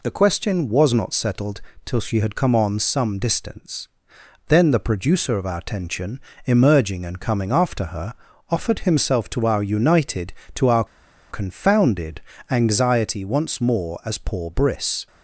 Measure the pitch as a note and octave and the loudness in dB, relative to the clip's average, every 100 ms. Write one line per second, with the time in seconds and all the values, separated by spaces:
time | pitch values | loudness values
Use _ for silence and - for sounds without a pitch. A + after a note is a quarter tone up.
0 | D#3 - G3+ - G#3+ F3+ C3 A#2 D3+ A#2 | -6 2 2 2 -2 -2 2 4 4 4
1 | F#2 - A2 - G#2 F#2+ - - - B2 | 0 -4 -4 -4 -6 -8 -14 -16 -4 -4
2 | - A2 G#2+ - C3 A#2 G#2+ G#2 - C#3 | 0 -2 -2 0 2 2 2 -2 -2 -2
3 | A2+ G2 A2+ - - - - - - _ | -2 -2 -2 -4 -8 -16 -14 -16 -16 _
4 | _ - - _ - D#3+ E3+ B2 - G#2 | _ -20 -20 _ 2 4 6 2 0 -2
5 | C3 F#3 - G#2 F#2 E2+ - G2+ F2 - | 0 0 0 -4 -4 -6 -6 -6 -6 -6
6 | F2+ B2+ - - - B2 C3+ D3+ G2+ F#2 | -8 -10 -14 -10 2 4 6 6 2 -4
7 | F2 F2 - G#2 G2 C#3 F3+ - D#2+ E2 | -6 -6 -2 -2 0 0 0 -2 -6 -6
8 | F#2+ - - _ _ E3 - G#3 - D#3 | -8 -10 -20 _ _ -4 -2 0 2 2
9 | - B2+ - - A2+ G#2 G2+ G#2+ B2+ E3+ | 2 0 0 -2 0 0 0 0 4 4
10 | C#3+ F#2 F2 - - - B2+ A#2 - _ | 2 -6 -8 -12 -14 0 2 2 0 _
11 | _ _ _ - F#2+ - F#3+ G#3+ D#3+ F2 | _ _ _ -6 -6 -2 2 4 4 2
12 | D#2 - - - - B2+ A#2 G#2 B2 A#2+ | -6 -10 -18 -20 -4 0 2 2 2 2
13 | G#2+ G#2 F#2+ C3+ D#3+ - A#2+ A2+ E2+ E2+ | 0 -4 -2 -2 -2 -2 0 0 -2 -6
14 | A2 - - G2 E2+ E2 C#3 - - - | -8 -4 -4 -4 -2 0 0 0 -8 -8
15 | - _ | -12 _